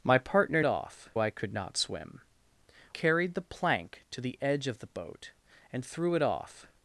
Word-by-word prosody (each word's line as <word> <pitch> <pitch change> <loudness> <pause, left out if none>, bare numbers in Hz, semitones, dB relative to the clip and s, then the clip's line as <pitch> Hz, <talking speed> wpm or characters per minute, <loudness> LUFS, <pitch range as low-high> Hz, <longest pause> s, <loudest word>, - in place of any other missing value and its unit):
My 130 0 +8
partner 160 0 +4
off - - -2
I 110 -1 +3
could 105 -1 -7
not 100 -4 -6
swim. - - -2 0.7
Carried 170 +2 +3
the 195 - -3
plank 165 - -1
to 125 - -8
the 125 0 -5
edge 140 0 +1
of 120 -5 -4
the - - -13
boat - - -12 0.4
and 125 0 -5
threw 170 +4 -1
it 165 - +3
off. - - -2
140 Hz, 175 wpm, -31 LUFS, 125-170 Hz, 0.7 s, My